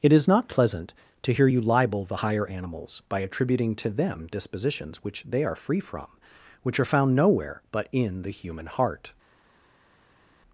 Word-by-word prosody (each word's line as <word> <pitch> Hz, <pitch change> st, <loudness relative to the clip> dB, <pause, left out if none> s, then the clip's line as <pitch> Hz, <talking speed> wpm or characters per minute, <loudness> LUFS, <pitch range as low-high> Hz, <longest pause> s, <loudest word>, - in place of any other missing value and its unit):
It 145 Hz, 0 st, +6 dB
is 155 Hz, -2 st, +8 dB
not 205 Hz, +6 st, +5 dB
pleasant 110 Hz, -10 st, +1 dB, 0.3 s
to 125 Hz, -, +1 dB
hear 135 Hz, +3 st, +6 dB
you 130 Hz, -1 st, +4 dB
libel 115 Hz, -3 st, +3 dB
the 90 Hz, -, -6 dB
higher 105 Hz, -1 st, -1 dB
animals 90 Hz, -4 st, -10 dB
by 100 Hz, -1 st, -2 dB
attributing 120 Hz, +3 st, 0 dB
to 115 Hz, -, -2 dB
them 80 Hz, -6 st, -3 dB
dispositions -, -, -4 dB
which -, -, -9 dB
they -, -, 0 dB
are -, -, -2 dB
free -, -, -2 dB
from, -, -, -12 dB, 0.6 s
which 125 Hz, +2 st, -1 dB
are 135 Hz, -, +4 dB
found 135 Hz, -1 st, +3 dB
nowhere 195 Hz, +9 st, +3 dB
but 105 Hz, -2 st, -3 dB
in 110 Hz, -8 st, -1 dB
the 100 Hz, +2 st, -7 dB
human 85 Hz, -5 st, -12 dB
heart. -, -, -2 dB
115 Hz, 170 wpm, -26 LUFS, 95-130 Hz, 0.6 s, is